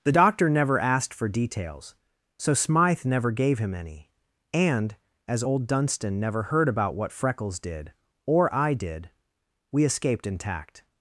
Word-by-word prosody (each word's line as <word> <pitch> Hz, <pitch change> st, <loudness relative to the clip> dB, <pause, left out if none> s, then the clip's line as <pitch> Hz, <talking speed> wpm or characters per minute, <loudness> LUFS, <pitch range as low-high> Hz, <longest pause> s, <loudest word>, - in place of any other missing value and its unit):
The 145 Hz, -, +3 dB
Doctor 180 Hz, +2 st, +6 dB
never 145 Hz, -3 st, +3 dB
asked 130 Hz, 0 st, +1 dB
for 115 Hz, -, -4 dB
details, 100 Hz, -, -5 dB, 0.4 s
so 150 Hz, -, +1 dB
Smythe 165 Hz, +3 st, +3 dB
never 125 Hz, -2 st, +1 dB
gave 135 Hz, +2 st, +1 dB
him 100 Hz, -4 st, -3 dB
any; 80 Hz, -3 st, -13 dB, 0.4 s
and, 125 Hz, -, +1 dB, 0.3 s
as 120 Hz, 0 st, -2 dB
old 130 Hz, -1 st, -1 dB
Dunstan 135 Hz, -7 st, -1 dB
never 110 Hz, +1 st, -2 dB
heard 155 Hz, +5 st, +2 dB
about 105 Hz, -5 st, 0 dB
what 105 Hz, +2 st, -5 dB
Freckles 110 Hz, -9 st, -3 dB
did, 80 Hz, -4 st, -11 dB, 0.3 s
or 170 Hz, +4 st, +4 dB
I 145 Hz, +1 st, +2 dB
did, 85 Hz, -6 st, -8 dB, 0.6 s
we 145 Hz, +2 st, +3 dB
escaped 130 Hz, -6 st, -1 dB
intact. 95 Hz, -3 st, -8 dB
125 Hz, 155 wpm, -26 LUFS, 105-145 Hz, 0.6 s, Doctor